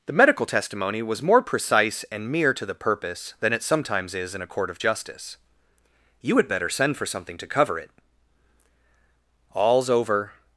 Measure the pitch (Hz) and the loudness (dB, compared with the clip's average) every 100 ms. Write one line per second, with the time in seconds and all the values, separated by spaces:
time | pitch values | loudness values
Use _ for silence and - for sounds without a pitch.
0 | - 147 277 - 117 113 - 104 95 110 | -2 6 6 6 0 0 -2 -4 -4 -2
1 | 113 107 160 240 254 120 - 113 110 - | -4 -4 4 4 4 -4 2 4 4 -2
2 | - 107 110 160 147 127 101 92 113 104 | -10 -10 -6 0 0 -2 -8 -4 -2 -2
3 | 87 87 - - 110 113 - 156 135 101 | -4 -10 -14 -4 -2 -2 0 -2 0 -4
4 | 92 95 90 95 87 - 90 87 110 110 | -4 -8 -8 -8 -8 -6 -6 -2 -2 -2
5 | - - - - _ _ _ _ _ _ | -8 -14 -16 -18 _ _ _ _ _ _
6 | _ _ 123 - - 92 87 - 139 143 | _ _ 2 2 4 0 0 2 0 0
7 | 101 98 87 87 95 135 147 82 78 _ | -6 -6 -10 -14 -4 0 2 0 -8 _
8 | _ _ _ _ _ _ _ _ _ _ | _ _ _ _ _ _ _ _ _ _
9 | _ _ _ _ _ 95 107 127 127 120 | _ _ _ _ _ 0 4 4 4 0
10 | 110 104 104 - _ | 2 -2 -2 -14 _